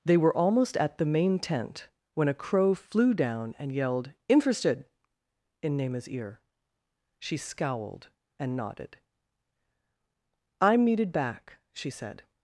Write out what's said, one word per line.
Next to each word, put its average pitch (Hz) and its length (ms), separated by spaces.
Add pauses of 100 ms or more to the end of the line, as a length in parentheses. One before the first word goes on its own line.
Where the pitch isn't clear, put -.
They 170 140
were 165 180
almost 220 420
at - 200
the 165 80
main 170 340
tent - 480 (280)
when 156 120
a 143 60
crow 190 400
flew 233 400
down 117 460
and 139 120
yelled 131 400 (160)
interested 262 580 (760)
in 147 160
Nema's 127 320
ear. 117 300 (800)
She - 180
scowled, 120 720 (320)
and 127 180
nodded. - 400 (1600)
"I'm 233 240
needed 220 260
back," - 460 (160)
she - 160
said. - 320 (220)